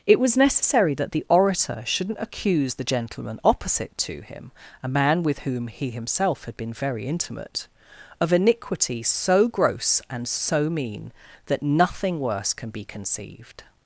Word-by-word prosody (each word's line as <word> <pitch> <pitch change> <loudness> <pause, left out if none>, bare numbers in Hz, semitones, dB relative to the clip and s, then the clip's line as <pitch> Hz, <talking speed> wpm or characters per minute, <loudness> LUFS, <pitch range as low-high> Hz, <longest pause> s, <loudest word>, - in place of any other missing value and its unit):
It 425 0 +8
was 255 -2 +3
necessary 260 - +5
that 145 - -4
the 155 - -3
orator 180 - +3
shouldn't 185 - -1
accuse 170 - -1
the 130 - -6
gentleman 120 -3 -4
opposite - - +1
to - - -3
him, - - -16 0.3
a 130 - -7
man 140 +5 +2
with 145 -4 -1
whom 125 -3 -4
he 125 +3 -6
himself 125 +9 -1
had 115 - -11
been 115 0 -7
very 130 -3 -4
intimate, 165 +6 -5 0.5
of 170 +1 +1
iniquity 185 - +2
so 190 - +4
gross 225 -5 +2
and 120 -2 -7
so 150 +5 0
mean, 130 -11 -6 0.4
that - - -1
nothing 175 +4 +1
worse 105 -7 -1
can 115 - -11
be 110 -1 -10
conceived. 100 -2 -8
145 Hz, 155 wpm, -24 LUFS, 120-185 Hz, 0.5 s, It